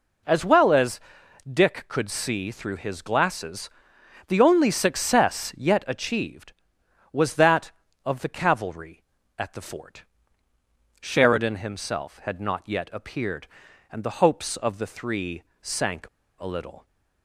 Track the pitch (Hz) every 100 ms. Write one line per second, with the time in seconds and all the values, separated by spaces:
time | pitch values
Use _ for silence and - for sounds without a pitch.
0 | _ _ - 165 190 330 269 143 123 -
1 | - - _ - 135 127 190 - - -
2 | 101 - - 107 95 - 107 95 104 90
3 | - 117 180 - 82 92 - _ _ _
4 | _ - _ 190 269 349 262 - - -
5 | - 247 104 - - - 135 202 - 127
6 | - 226 131 85 - _ _ _ _ _
7 | _ 131 156 - 160 160 - _ _ _
8 | 131 131 - - 180 135 98 82 82 85
9 | _ _ _ - 98 113 - 80 - -
10 | _ _ _ _ _ _ _ _ _ _
11 | - - 123 117 113 101 104 98 - 87
12 | 71 - - 92 104 92 - 98 85 104
13 | - - 110 78 - - - - _ 110
14 | 110 - 170 - - - 117 101 107 -
15 | 120 107 90 85 _ _ - - 113 85
16 | - _ _ _ 95 90 - - _ _
17 | _ _